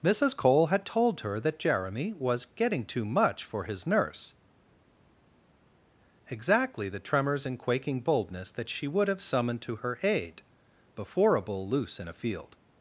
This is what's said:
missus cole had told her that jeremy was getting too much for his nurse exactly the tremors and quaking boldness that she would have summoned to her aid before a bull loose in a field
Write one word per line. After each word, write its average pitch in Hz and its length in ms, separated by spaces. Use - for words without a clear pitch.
missus 214 300
cole 143 360
had 196 180
told 233 360
her 107 180
that 156 200
jeremy 120 540
was 127 320
getting 202 400
too 117 180
much 127 400
for 98 220
his 98 200
nurse 156 480
exactly 131 580
the 95 120
tremors 139 480
and 127 120
quaking 131 440
boldness 92 480
that 117 180
she - 180
would 196 220
have 196 140
summoned 120 400
to 113 140
her 123 260
aid 175 400
before 180 400
a 107 40
bull 95 280
loose 123 320
in 85 80
a 82 40
field 98 440